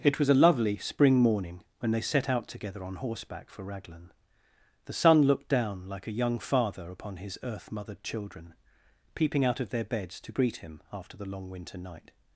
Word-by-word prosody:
It 145 Hz, -1 st, +4 dB
was 145 Hz, -2 st, +2 dB
a 140 Hz, -1 st, +7 dB
lovely 115 Hz, -12 st, +6 dB
spring 135 Hz, +4 st, +4 dB
morning 100 Hz, -8 st, +2 dB, 0.2 s
when 115 Hz, -2 st, -1 dB
they 115 Hz, 0 st, 0 dB
set 140 Hz, +2 st, +1 dB
out 125 Hz, -4 st, 0 dB
together 100 Hz, -2 st, -9 dB
on 95 Hz, +1 st, -8 dB
horseback 115 Hz, -2 st, -8 dB
for -, -, -12 dB
Raglan. 90 Hz, -3 st, -12 dB, 0.7 s
The -, -, -9 dB
sun 160 Hz, -2 st, +7 dB
looked 140 Hz, 0 st, +3 dB
down 105 Hz, -8 st, -1 dB
like 100 Hz, +1 st, -9 dB
a 110 Hz, -1 st, -5 dB
young 120 Hz, -1 st, 0 dB
father 105 Hz, -8 st, -1 dB
upon 95 Hz, +1 st, -10 dB
his 95 Hz, +1 st, -8 dB
earth 120 Hz, -4 st, -8 dB
mothered 105 Hz, -1 st, -8 dB
children, 95 Hz, -7 st, -8 dB, 0.6 s
peeping 145 Hz, -4 st, +1 dB
out 125 Hz, -2 st, +1 dB
of -, -, -3 dB
their 115 Hz, -2 st, -2 dB
beds 100 Hz, -6 st, -5 dB
to -, -, -12 dB
greet 125 Hz, +1 st, 0 dB
him 80 Hz, -2 st, -14 dB
after -, -, -11 dB
the 100 Hz, -1 st, -8 dB
long 95 Hz, -1 st, -9 dB
winter 90 Hz, 0 st, -11 dB
night. 90 Hz, -2 st, -13 dB
105 Hz, 200 wpm, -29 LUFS, 95-125 Hz, 0.7 s, a